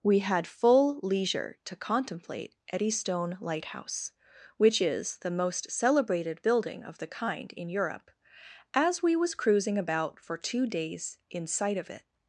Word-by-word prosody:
We 205 -1 +6
had 185 -4 0
full 275 +5 +6
leisure 190 -1 -1
to 185 - -9
contemplate 210 -3 -4 0.2
Eddystone 185 -3 -1
Lighthouse, 160 -1 -6 0.4
which 220 +1 +6
is - - -1
the 180 - -5
most 180 0 -2
celebrated 190 - +2
building 230 0 +1
of - - -14
the - - -7
kind - - -5
in 175 - -8
Europe, 195 +2 -3 0.6
as 335 +6 +3
we 330 -1 +5
was 345 -1 +1
cruising 205 -2 +3
about 160 -4 -2
for 165 - -7
two 245 +9 -1
days 165 -3 -5
in 170 -2 -7
sight 205 +3 0
of 180 - -6
it. - - -13
195 Hz, 150 wpm, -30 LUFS, 175-235 Hz, 0.6 s, We